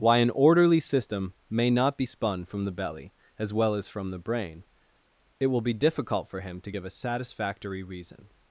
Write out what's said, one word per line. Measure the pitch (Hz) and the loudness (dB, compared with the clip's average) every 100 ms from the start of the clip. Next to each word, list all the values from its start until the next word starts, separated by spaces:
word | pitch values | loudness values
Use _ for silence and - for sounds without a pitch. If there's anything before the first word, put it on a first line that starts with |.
Why | 113 120 | 6 6
an | 120 | 4
orderly | - 147 170 170 165 | 6 6 8 6 4
system | - 135 - 101 92 - _ | 2 -2 -2 -6 -6 -10 _
may | 113 120 | 0 2
not | 123 135 | 4 2
be | 135 | 0
spun | 131 - 110 92 | -6 -2 -4 -4
from | 90 101 | -6 -4
the | 98 | -4
belly | 92 92 78 76 _ _ - | -4 -8 -8 -16 _ _ -8
as | 107 | -4
well | 107 110 | 0 0
as | 104 - | 0 -6
from | 104 95 | -8 -8
the | 92 | -8
brain, | 95 117 90 82 - _ _ _ _ _ _ _ | -4 -4 -6 -12 -20 _ _ _ _ _ _ _
it | 135 | 0
will | 127 | 0
be | 117 | 0
difficult | 110 151 - 120 104 87 | 0 0 0 -4 -4 -4
for | 95 | -10
him | 95 90 | -10 -12
to | 101 | -10
give | 98 | -10
a | 95 | -10
satisfactory | - 123 120 123 - 104 107 101 95 | -8 -6 -6 -8 -6 -6 -6 -10 -10
reason. | 92 90 87 - 101 _ _ | -10 -12 -14 -20 -20 _ _